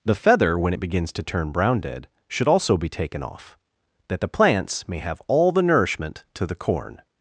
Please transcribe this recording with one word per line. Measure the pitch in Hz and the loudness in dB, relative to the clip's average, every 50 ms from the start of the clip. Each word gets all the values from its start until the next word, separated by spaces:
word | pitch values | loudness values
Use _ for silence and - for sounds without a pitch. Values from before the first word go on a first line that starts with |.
| _ | _
The | 107 104 | 0 0
feather, | - - 208 247 202 110 82 85 | 4 6 4 6 6 4 2 2
when | 87 85 90 | 2 0 0
it | 90 - | -2 -2
begins | - 87 90 90 85 80 | -4 -2 -2 -2 -2 -2
to | - - | -6 -8
turn | 82 - - 90 80 76 | -8 -4 -4 -4 -4 -2
brown | 73 87 92 117 127 107 | 0 0 2 2 2 0
dead, | 76 69 - 64 - _ _ _ _ _ | -4 -6 -10 -12 -14 _ _ _ _ _
should | - - 120 | -4 -2 2
also | 143 165 190 - - 104 | 2 2 2 4 2 0
be | 85 82 80 | 0 0 -4
taken | - - 82 73 - - | -4 -6 -6 -6 -6 -8
off; | 67 - - - - - - _ _ _ _ _ _ _ _ _ _ | -10 -10 -12 -16 -20 -20 -20 _ _ _ _ _ _ _ _ _ _
that | - 92 90 | -8 -4 -4
the | 101 92 | -4 -6
plants | - - 220 185 117 95 - - - - - | 2 2 4 4 4 2 -2 -4 -10 -10 -8
may | - 90 82 | -8 -8 -8
have | 82 85 80 - - | -6 -8 -8 -8 -4
all | - 123 151 170 180 | 0 2 2 2 4
the | 170 185 | 2 2
nourishment | 180 175 165 131 95 - - - - - - - _ _ _ | 2 4 4 4 2 2 -2 -6 -8 -10 -10 -14 _ _ _
to | - 98 | -6 -4
the | 80 87 | -4 -4
corn. | _ - - 92 73 55 52 - - _ _ _ _ | _ -2 -2 -2 -2 -4 -8 -16 -18 _ _ _ _